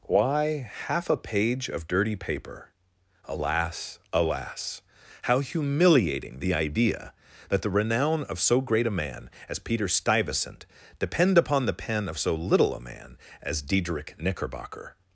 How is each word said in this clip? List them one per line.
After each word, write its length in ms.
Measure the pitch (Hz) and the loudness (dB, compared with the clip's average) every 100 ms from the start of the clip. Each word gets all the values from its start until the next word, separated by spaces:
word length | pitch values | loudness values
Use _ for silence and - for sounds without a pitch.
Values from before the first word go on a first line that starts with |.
Why, 640 | - 92 123 147 151 151 120 - - | 4 4 4 2 0 -2 -6 -10 -4
half 220 | 156 - | -2 0
a 80 | 151 | -2
page 520 | - 104 110 127 - | 2 2 2 0 -4
of 180 | 80 78 | -6 0
dirty 280 | 90 107 | 2 2
paper! 560 | 104 - 76 - - - _ _ _ _ _ | -2 -4 -4 -6 -12 -14 _ _ _ _ _
Alas, 760 | - 73 73 80 85 - - - _ | -8 -4 0 0 -2 -6 -12 -14 _
alas! 680 | 82 80 69 65 - - - _ _ - - | 2 2 0 -6 -8 -10 -10 _ _ -20 -8
how 160 | - 127 | 2 2
humiliating 1000 | 139 165 143 143 180 147 82 67 52 62 | 2 -2 0 6 8 8 6 -2 -6 -4
the 140 | 87 | 0
idea, 600 | 80 78 80 117 - - _ _ - - | 2 0 2 2 0 -8 _ _ -20 -2
that 120 | 98 | 0
the 80 | 107 | 2
renown 540 | 95 110 113 147 160 | 2 2 2 2 0
of 160 | - - | -2 -2
so 220 | - 131 | 4 4
great 260 | 131 113 117 | 4 2 2
a 40 | |
man 380 | 95 73 60 58 - - | 0 -2 -6 -14 -18 -8
as 120 | - | -8
Peter 280 | - 117 98 | -2 0 0
Stuyvesant 800 | - - 113 - - - 53 - - - - | 0 2 2 2 -4 -6 -10 -20 -20 -20 -6
depend 380 | 92 - 185 175 | -4 2 2 2
upon 280 | 147 143 | 0 0
the 80 | 117 | 0
pen 360 | 90 - 110 95 | -4 -4 -4 -4
of 80 | 85 | -4
so 160 | 92 | -2
little 420 | 82 87 175 85 | -2 0 2 2
a 40 | 58 | 0
man 380 | 60 55 55 62 - - | -10 -14 -16 -20 -20 -12
as 200 | - 73 | -8 -6
Diedrich 540 | 71 95 87 78 69 - | -2 -2 0 -6 -8 -6
Knickerbocker! 760 | 85 92 62 58 - - - - _ | -4 -4 -6 -6 -10 -12 -14 -18 _